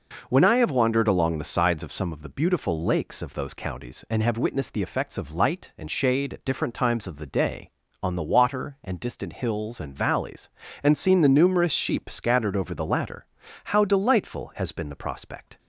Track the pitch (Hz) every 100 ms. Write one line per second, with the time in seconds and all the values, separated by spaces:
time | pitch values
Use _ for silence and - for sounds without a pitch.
0 | _ - - 127 180 247 226 127 117 113
1 | 107 92 82 80 76 - 87 82 80 -
2 | 90 76 73 - 165 180 - 80 87 156
3 | - - 80 73 69 - 80 64 60 -
4 | - 110 110 113 135 131 131 107 90 131
5 | 143 - 71 80 117 185 - - 156 -
6 | 127 131 139 - - 160 139 - 123 117
7 | - 71 76 123 151 52 - _ _ _
8 | 92 90 78 110 123 131 135 139 - 90
9 | 120 - 92 - 120 107 107 120 76 69
10 | 117 147 65 50 - _ - - 143 151
11 | 190 185 147 139 180 185 170 - - -
12 | - - 120 123 110 98 85 80 80 139
13 | 143 - _ _ - - - 214 202 196
14 | 208 247 - - 58 - 92 - 76 71
15 | 76 65 - - _ -